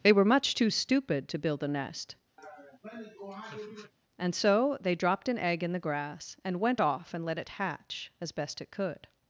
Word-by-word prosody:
They 205 Hz, -, +11 dB
were 200 Hz, -2 st, +7 dB
much 270 Hz, +6 st, +5 dB
too 235 Hz, -4 st, +4 dB
stupid 260 Hz, -, +1 dB
to 165 Hz, -, -5 dB
build 150 Hz, -1 st, -2 dB
a -, -, -1 dB
nest, 145 Hz, +2 st, -5 dB, 2.0 s
and 180 Hz, 0 st, -1 dB
so 230 Hz, -, +4 dB
they 180 Hz, -2 st, +1 dB
dropped 180 Hz, +6 st, +1 dB
an 245 Hz, -2 st, +1 dB
egg 175 Hz, -2 st, 0 dB
in 175 Hz, 0 st, -1 dB
the 180 Hz, -, -1 dB
grass 145 Hz, -3 st, -5 dB
and 185 Hz, -2 st, -3 dB
went 235 Hz, -1 st, +3 dB
off 175 Hz, -4 st, +1 dB
and 165 Hz, -1 st, -5 dB
let 165 Hz, 0 st, -3 dB
it -, -, -7 dB
hatch 195 Hz, -3 st, -6 dB
as 170 Hz, -, -6 dB
best 150 Hz, -1 st, -6 dB
it -, -, -14 dB
could. 190 Hz, -6 st, -5 dB
180 Hz, 185 wpm, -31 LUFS, 160-210 Hz, 2.0 s, They